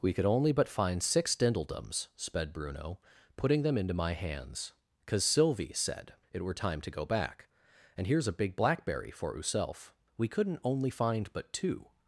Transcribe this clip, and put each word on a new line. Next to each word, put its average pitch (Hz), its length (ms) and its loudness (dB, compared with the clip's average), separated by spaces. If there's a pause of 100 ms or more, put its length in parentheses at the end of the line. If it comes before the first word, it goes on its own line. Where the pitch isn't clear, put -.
"We 95 120 4
could 95 120 2
only 127 260 4
but 135 160 2
find 90 360 0
six - 320 2
dindledums," 90 800 0
sped 80 360 -4
Bruno, 76 480 -8 (380)
putting 147 240 4
them 143 160 2
into 92 160 0
my 85 200 2
hands, 71 600 -6 (320)
"'cause 101 180 0
Sylvie 147 500 2
said - 420 -6 (180)
it 87 100 -4
were 90 120 -2
time 80 260 -2
to - 100 -8
go 78 140 -6
back. - 420 -2 (480)
And 90 120 -2
here's 139 200 2
a 98 60 0
big 95 220 -2
blackberry 104 560 0
for - 260 -6
ooself! - 560 -4 (240)
We 117 100 2
couldn't 196 360 0
only 131 260 2
find 113 460 0
but - 200 -8
two!" - 360 -4 (180)